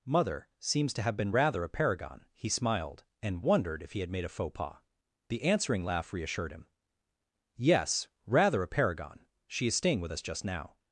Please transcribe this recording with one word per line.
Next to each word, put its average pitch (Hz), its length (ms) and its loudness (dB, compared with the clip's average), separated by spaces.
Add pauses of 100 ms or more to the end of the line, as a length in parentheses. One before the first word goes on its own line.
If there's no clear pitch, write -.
"Mother 123 440 0 (120)
seems 147 340 0
to 110 100 -2
have 110 120 0
been 101 160 0
rather 120 320 4
a 82 60 -4
paragon," 95 640 -2
he - 160 -6
smiled, 104 540 -2 (180)
and 92 220 -4
wondered 95 400 2
if 85 100 -12
he 101 80 -4
had 90 100 -2
made 92 140 -2
a 87 60 -4
faux - 260 -6
pas. 76 220 -6 (500)
The 117 160 -4
answering 139 400 0
laugh 87 300 -2
reassured 80 400 -4
him. - 140 -18 (880)
"Yes, 120 500 2 (180)
rather 139 360 6
a 87 60 0
paragon; 82 580 -2 (200)
she - 220 -2
is 107 80 2
staying 151 240 2
with 80 140 -4
us 80 100 -6
just - 220 -6
now." 90 320 -6 (160)